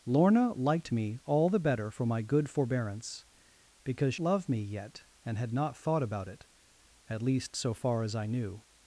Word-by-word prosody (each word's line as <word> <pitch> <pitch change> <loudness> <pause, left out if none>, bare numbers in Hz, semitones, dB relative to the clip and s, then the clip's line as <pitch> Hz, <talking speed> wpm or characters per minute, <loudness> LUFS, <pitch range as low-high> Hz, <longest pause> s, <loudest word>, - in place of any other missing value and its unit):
Lorna 200 - +6
liked 150 +4 0
me 110 0 -2
all 155 +4 +4
the 220 +3 +3
better 125 -10 0
for 120 +3 -4
my 115 -1 0
good 145 +6 +2
forbearance; 120 -6 -3 0.6
because 130 0 0
love 180 +2 +1
me 120 -6 0
yet, 105 0 -10 0.2
and 115 -2 -5
had 120 -1 -4
not 145 +4 -1
thought 160 -2 0
about 105 -5 -4
it; - - -16 0.6
at 110 0 -6
least 130 0 0
so 125 -4 -1
far 120 0 0
as 110 0 -3
I 110 -2 -3
knew. 110 -3 -4
125 Hz, 185 wpm, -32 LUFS, 110-150 Hz, 0.6 s, Lorna